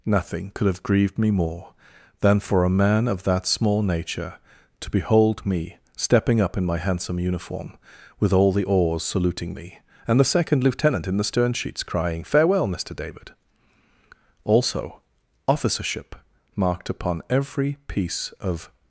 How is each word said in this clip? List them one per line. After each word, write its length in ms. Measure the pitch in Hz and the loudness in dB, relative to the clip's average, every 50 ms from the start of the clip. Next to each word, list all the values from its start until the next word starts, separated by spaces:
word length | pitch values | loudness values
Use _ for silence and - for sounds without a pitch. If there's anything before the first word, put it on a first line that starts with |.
| _ | _
Nothing 460 | 113 104 95 - - - 85 92 98 - | 0 0 0 0 -2 -8 -8 -8 -8 -4
could 140 | - 107 | 0 0
have 160 | 98 90 - - | 0 0 -2 -2
grieved 340 | - 101 98 101 98 _ | 0 2 2 2 2 _
me 140 | - 110 110 | 0 0 2
more, 420 | 104 95 85 80 82 85 - - _ _ _ - - - - _ _ _ | 2 2 0 -2 -4 -8 -14 -18 _ _ _ -20 -20 -20 -20 _ _ _
than 180 | - 101 101 101 | 4 4 4 4
for 240 | - - 101 92 90 | 2 2 2 4 4
a 60 | 90 | 4
man 380 | 92 95 98 101 107 110 120 | 4 4 4 4 4 2 2
of 160 | 123 101 92 - | 0 -2 -2 0
that 220 | 98 92 92 - | 0 0 0 0
small 380 | - - - 117 107 104 104 104 | -4 -2 0 0 2 2 2 0
nature 540 | 95 87 82 80 - - - 82 82 - - _ _ - _ _ _ _ _ | 0 0 -2 -4 -6 -8 -8 -8 -10 -12 -16 _ _ -20 _ _ _ _ _
to 100 | - - | -10 -2
behold 560 | - 98 82 - 113 110 110 110 110 - - | -2 -2 0 4 4 6 6 4 2 -2 -2
me 320 | 101 95 85 82 87 - _ _ _ _ | -2 -2 -2 -2 -6 -12 _ _ _ _
stepping 460 | - - - 123 113 - - 120 113 | -8 0 2 2 2 4 2 2 2
up 160 | 98 - - | 2 0 0
in 80 | - 92 | -2 -2
my 140 | 87 85 85 | 0 -2 -2
handsome 400 | 85 98 90 87 - - 90 87 | -2 -2 -4 -4 -4 -6 -4 -2
uniform, 580 | 90 90 90 87 - - 95 92 92 95 - - _ - - - - - _ _ | -2 -2 -2 -4 -6 -8 -10 -10 -10 -12 -16 -18 _ -20 -20 -20 -20 -20 _ _
with 140 | 110 95 95 | 0 4 4
all 180 | 92 98 98 | 6 4 4
the 120 | 92 101 98 | 4 2 0
oars 400 | - 101 92 87 82 82 82 - | 2 2 2 2 2 0 -2 -4
saluting 500 | - - 98 87 90 87 - 87 85 87 | -2 -2 0 0 0 0 -2 -8 -8 -8
me, 240 | 82 85 87 - - _ _ _ _ - | -10 -12 -16 -18 -20 _ _ _ _ -4
and 120 | - 117 127 | 0 4 4
the 60 | 135 | 4
second 380 | - - 175 170 - 147 131 123 | 4 2 0 0 2 0 2 2
lieutenant 440 | 135 127 - - 151 131 90 82 | 0 0 2 0 0 0 0 -2
in 100 | 98 92 | -2 -2
the 60 | 101 104 | -2 -2
stern 300 | - - 123 120 123 120 | -2 0 0 0 0 -2
sheets 300 | - - 113 - - - | -4 -6 -8 -8 -8 -10
crying, 400 | - - 87 82 87 82 82 - | -4 -4 -2 -2 -2 -4 -6 -6
"Farewell, 420 | - - 147 160 170 196 190 135 | 0 2 2 4 4 2 0 0
Mister 300 | 101 87 - - - 80 | -2 -4 -6 -8 -10 -10
David!" 380 | - 76 80 71 - - - - _ _ _ _ _ _ _ _ _ _ _ _ _ _ _ - _ _ _ _ _ _ | -10 -10 -10 -12 -14 -20 -20 -20 _ _ _ _ _ _ _ _ _ _ _ _ _ _ _ -20 _ _ _ _ _ _
also 580 | 110 - 120 123 - - - - - - - _ _ _ _ _ _ _ _ _ | 2 2 4 2 0 -4 -6 -8 -8 -14 -18 _ _ _ _ _ _ _ _ _
officership 680 | - 147 - - 107 - - - - - - 73 _ - - _ _ _ _ _ _ _ | 0 0 2 0 -2 -2 -2 -6 -6 -8 -8 -10 _ -20 -20 _ _ _ _ _ _ _
marked 340 | 101 95 90 87 - - - | 0 0 0 0 -2 -6 -8
upon 320 | 95 _ - 90 85 82 - _ | -8 _ -2 -4 -4 -4 -2 _
every 480 | 123 135 139 - - 143 139 143 143 - _ | -2 -2 -2 -2 -4 -4 -2 -2 -4 -8 _
piece 440 | - - 107 92 85 - - - - - _ | -6 -4 -2 -2 -2 -4 -8 -10 -12 -12 _
of 320 | - 95 87 80 - - _ _ _ _ | -4 -4 -4 -4 -6 -14 _ _ _ _